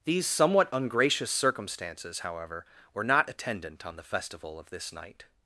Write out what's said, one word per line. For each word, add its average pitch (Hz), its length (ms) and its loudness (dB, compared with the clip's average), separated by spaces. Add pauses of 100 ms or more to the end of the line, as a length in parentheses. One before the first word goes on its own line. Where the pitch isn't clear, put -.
These 170 220 2
somewhat 185 460 6
ungracious 127 580 2
circumstances, 92 880 -2
however, 85 460 -8 (280)
were 104 100 -2
not 135 260 6
attendant 85 560 -8
on 82 100 -8
the 82 80 -12
festival 80 560 -6
of 80 100 -16
this - 220 -10
night. 82 340 -14 (200)